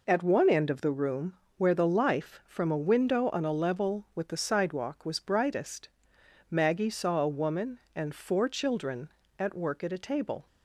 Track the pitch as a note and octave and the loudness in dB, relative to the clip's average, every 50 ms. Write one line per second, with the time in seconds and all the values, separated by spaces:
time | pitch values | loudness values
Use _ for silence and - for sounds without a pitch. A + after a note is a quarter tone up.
0 | _ - F3+ F3 F3 F3 F3+ A#3 F#4 F#4 F3+ D#3 D3+ C#3+ C#3+ C#3 - D3+ C#3 C3+ | _ 2 2 2 4 4 4 6 6 6 6 4 2 2 -2 0 0 -2 0 0
1 | C#3+ C#3 B2+ C3+ D3+ F#3 - _ _ _ _ _ F#3+ F3+ F3 E3+ E3+ E3+ F3 G#3 | 0 0 0 -2 -4 -6 -8 _ _ _ _ _ 2 2 4 4 2 2 2 2
2 | C4 C#4+ D3+ C#3 - - - - _ _ - - F3 D#3+ D#3 D3+ D3+ F3 A3+ B3 | 2 2 0 0 -4 -8 -20 -20 _ _ -6 -2 0 0 0 0 2 2 2 2
3 | B3+ B3 B3+ A#3+ B3 A3+ - E3+ D#3 D#3 D3+ D3+ E3 F3 F#3 F#3 G3+ G3 G3+ G#3 | 2 2 0 0 0 0 0 0 -2 0 0 0 0 0 0 0 -2 -2 -2 -4
4 | G3+ _ _ E3+ E3 - E3+ D#3+ - - A3+ G#3 G3 E3 D3 C#3 A#2+ B2 D3+ _ | -8 _ _ -8 -6 -6 -6 -6 -2 0 2 2 2 0 -2 -4 -6 -6 -8 _
5 | - D#3+ D#3+ - _ - G3 G#3+ B3+ C#4+ - - C#3+ - - - - - _ _ | -8 -6 -6 -6 _ 0 0 0 0 0 -2 -4 -8 -8 -14 -16 -16 -20 _ _
6 | _ _ _ _ _ - - - _ _ E3 E3 D#3 D#3 E3 F#3 G#3+ A3 G#3+ - | _ _ _ _ _ -20 -20 -20 _ _ 0 2 2 2 2 0 -2 -4 -4 -2
7 | - F3+ F3 D#3+ C#3+ D3+ D3 C#3 D#3 D#3 D#3 F3 G#3+ C4 B3 - _ _ _ E3 | -2 0 2 2 0 0 0 -2 -2 -2 0 -2 -4 -6 -8 -14 _ _ _ -6
8 | D#3 D3+ D3+ - - - F#3 F#3 A3+ C4 - - - C#4 B3 A3 - C3+ B2+ A#2+ | -6 -6 -6 -10 -4 -2 0 2 2 0 -2 -2 -2 -2 -2 -2 -2 -4 -6 -6
9 | C#3 - _ _ _ _ _ - F#3+ G3+ - F3+ E3+ D3+ C#3+ _ - E3+ F#3 F3+ | -10 -12 _ _ _ _ _ -4 -4 -4 -2 -2 -4 -4 -2 _ -4 -6 -6 -8
10 | - - C#4 D4 A#3 - A2 - - _ _ _ | -6 -4 -4 -4 -2 -4 -6 -8 -8 _ _ _